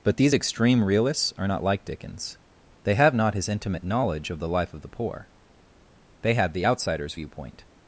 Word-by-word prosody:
But 105 Hz, -, +2 dB
these 140 Hz, +1 st, +5 dB
extreme 120 Hz, -2 st, +4 dB
realists 115 Hz, +10 st, +2 dB
are 95 Hz, -, -3 dB
not 95 Hz, -2 st, -2 dB
like 100 Hz, +1 st, 0 dB
Dickens, -, -, -10 dB, 0.5 s
they 100 Hz, -, +2 dB
have 145 Hz, +5 st, +7 dB
not 110 Hz, -2 st, +1 dB
his 95 Hz, -2 st, -2 dB
intimate 100 Hz, -4 st, -4 dB
knowledge 90 Hz, -, -2 dB
of 85 Hz, -, -7 dB
the 80 Hz, -, -5 dB
life 90 Hz, 0 st, -1 dB
of 75 Hz, -, -14 dB
the -, -, -16 dB
poor. -, -, -8 dB, 0.9 s
They 115 Hz, +1 st, +2 dB
have 90 Hz, -8 st, +1 dB
the 90 Hz, +4 st, -1 dB
outsider's 80 Hz, -11 st, 0 dB
viewpoint. 75 Hz, -1 st, -13 dB
100 Hz, 190 wpm, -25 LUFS, 90-115 Hz, 0.9 s, have